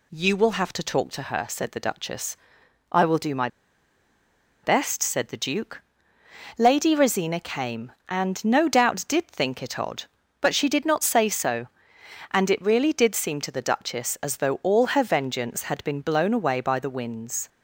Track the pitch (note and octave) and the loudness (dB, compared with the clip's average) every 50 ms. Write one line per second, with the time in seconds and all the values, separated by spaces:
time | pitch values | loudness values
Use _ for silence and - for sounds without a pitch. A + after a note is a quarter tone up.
0 | _ _ E3 D#3 F3 F#3+ G3+ F#3+ G#3+ A3+ G3 F3+ F#3 - - - E3+ - - C#3 | _ _ -8 0 2 2 4 4 2 2 2 0 -2 -2 -2 -8 -6 0 0 0
1 | G#2 - - - C3+ - - D#2 G#2 - - - B2+ A#2 - A2+ - A2 - - | 0 0 -8 -10 -8 -4 -4 -4 -4 -4 -6 -6 -6 -6 -6 -4 -4 -4 -4 -4
2 | - - - - - - - _ _ _ _ _ _ _ _ _ _ _ - F3 | -8 -8 -8 -6 -8 -8 -10 _ _ _ _ _ _ _ _ _ _ _ 2 2
3 | F3 D#3+ D#3+ D3+ - D#3 C#3 C3 B2 A#2+ _ _ _ _ _ _ _ _ _ _ | 4 4 2 0 0 -2 -2 -2 -2 -4 _ _ _ _ _ _ _ _ _ _
4 | _ _ _ _ _ _ _ _ _ _ _ _ _ - E3+ - C#3+ - - - | _ _ _ _ _ _ _ _ _ _ _ _ _ 0 2 2 2 -2 -4 -4
5 | - - - C3+ A#2 - - A2+ - C3 C#3 G3+ A3+ _ - - _ _ _ _ | -4 -2 -2 -2 -4 -4 -6 -6 -6 -4 -4 -4 -6 _ -14 -20 _ _ _ _
6 | _ _ _ _ _ _ - - - - - - A#3 A#3+ C#4 D4 - D#4+ D#4 D4 | _ _ _ _ _ _ -20 -20 -20 -16 -2 4 4 6 6 6 4 2 4 4
7 | C#4+ A#3+ - G3 E3+ D#3+ E3 E3+ - - - C#3+ C3 A#2+ A#2 A2+ A2+ B2+ - _ | 4 2 2 -2 -2 -2 -4 -4 -6 -8 -6 -6 -4 -4 -6 -8 -10 -14 -18 _
8 | _ - F#3 F#3 F#3+ F#3+ F#3 - - G#3+ A#3+ C#4+ E4 D4+ - B3 A#3+ - - F#3 | _ -6 -4 -2 0 -2 -2 0 0 4 4 4 4 6 4 4 4 4 0 -2
9 | - - C#4 E4 - _ - - C#3+ C3 B2+ - C3 A#2+ - - - - - - | -4 -2 -2 -2 -2 _ -4 -4 -2 -2 -2 -8 -8 -8 -6 -6 -6 -6 -6 -12
10 | - _ _ _ _ _ _ _ - - - - - C#4 D4 D4 C#4+ D#4 D#4 - | -14 _ _ _ _ _ _ _ 0 0 2 2 0 2 2 0 2 0 0 0
11 | - - - A#3+ A3 G#3+ - - - C3+ A#2+ A#2 A#2+ - _ _ _ _ _ - | 0 2 4 4 4 4 0 -2 -2 -2 -2 -2 -6 -8 _ _ _ _ _ -20
12 | - - - - - - - G3 G3 F#3+ G3 - F3+ G#3 A3 A#3+ C4+ D#4 D4 - | -20 -20 -18 -20 -10 0 2 2 4 4 2 2 2 2 2 4 4 2 4 4
13 | A#3+ A3+ G3+ - - F3+ D3+ D3 - - - C3 B2+ - - - - - - A#2+ | 2 2 2 -2 -4 -4 -4 -4 -6 -4 -6 -4 0 0 -2 0 -2 -6 -6 -4
14 | B2+ - - - - D3 - - D3 C3+ C#3 - - F3+ G3+ A3+ B3 - - C#4+ | -4 -4 -6 -4 -4 -6 -2 0 0 0 0 0 0 2 4 4 4 4 2 0
15 | B3+ G#3+ F3 D3 C3+ C3 B2 B2+ A#2+ A#2 - - - - D3 - - D#3 C#3+ C#3+ | 2 2 0 0 0 -2 -4 -4 -6 -6 -6 -8 -6 -6 -6 -4 -4 -4 -4 -2
16 | C3+ E3 D#3 D3+ E3 G3+ A#3+ A#3+ F3 C#3+ B2+ B2+ B2 C3+ C3 C3 B2+ C#3 B2+ C3 | -2 0 2 2 2 2 0 0 0 0 -2 0 0 0 -2 0 -2 -4 -6 -4
17 | A#2+ A#2 A#2 A2+ A2+ A#2+ - - - - _ _ | -6 -6 -8 -8 -8 -8 -8 -8 -8 -10 _ _